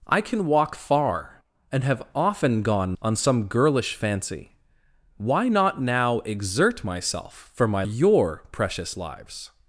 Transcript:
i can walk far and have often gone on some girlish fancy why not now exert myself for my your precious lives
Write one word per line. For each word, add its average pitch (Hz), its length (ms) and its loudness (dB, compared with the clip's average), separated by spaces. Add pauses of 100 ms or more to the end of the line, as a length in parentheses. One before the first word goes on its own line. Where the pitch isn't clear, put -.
i 185 140 2
can 214 240 -4
walk 151 300 2
far 131 640 -2 (300)
and 135 120 0
have 135 300 -2
often 143 500 0
gone 95 380 0
on 110 140 0
some 120 300 2
girlish 127 500 0
fancy 98 600 -4 (640)
why 143 300 0
not 196 320 2
now 123 400 2
exert 107 640 0
myself - 720 -8
for 120 140 2
my 98 160 0
your 110 720 2
precious 92 440 -4
lives - 540 -12 (180)